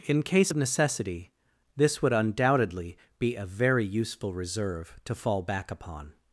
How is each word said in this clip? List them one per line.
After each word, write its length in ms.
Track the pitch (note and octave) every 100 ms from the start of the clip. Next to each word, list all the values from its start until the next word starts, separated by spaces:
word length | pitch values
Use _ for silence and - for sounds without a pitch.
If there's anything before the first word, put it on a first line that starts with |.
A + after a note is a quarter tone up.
| -
In 160 | D3
case 300 | - F#3+ F#3+
of 100 | D3+
necessity 720 | C3 - D3 - F#2+ F2 - _ _ _ _ -
this 260 | D3 -
would 100 | C#3
undoubtedly 840 | A2+ A2 G#2+ B2+ C#3 G#2 F2+ F2 - _ _
be 180 | A#2+ A2+
a 100 | G2
very 380 | G2 B2+ B2+
useful 500 | G2+ G#2+ A2+ - G#2
reserve 640 | F2+ F2+ G2+ G2+ E2+ E2 -
to 100 | -
fall 280 | A#2 A#2+ G2
back 280 | F2+ F#2+ -
upon. 440 | G2 - D#2 D2 _ _